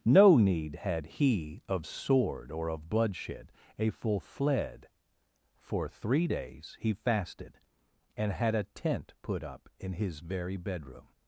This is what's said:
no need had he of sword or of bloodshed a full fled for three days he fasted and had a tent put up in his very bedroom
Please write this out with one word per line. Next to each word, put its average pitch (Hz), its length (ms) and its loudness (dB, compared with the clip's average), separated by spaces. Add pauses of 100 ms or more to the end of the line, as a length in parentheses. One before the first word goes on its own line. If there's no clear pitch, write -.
no 175 340 10
need 82 380 4
had 82 300 -4
he 95 600 -2
of 90 180 -2
sword 78 640 -2
or 82 180 -4
of 80 200 -6
bloodshed 95 600 -4 (260)
a 110 140 0
full 104 280 -2
fled 92 680 -4 (680)
for 85 320 -4
three 147 400 -2
days 76 540 -6
he 110 140 0
fasted - 680 -4 (580)
and 107 160 -2
had 110 220 0
a 104 80 0
tent 107 500 -4 (100)
put 92 200 -4
up 69 260 -12 (100)
in 92 140 -4
his 85 280 -2
very 90 360 -4
bedroom 82 520 -8 (180)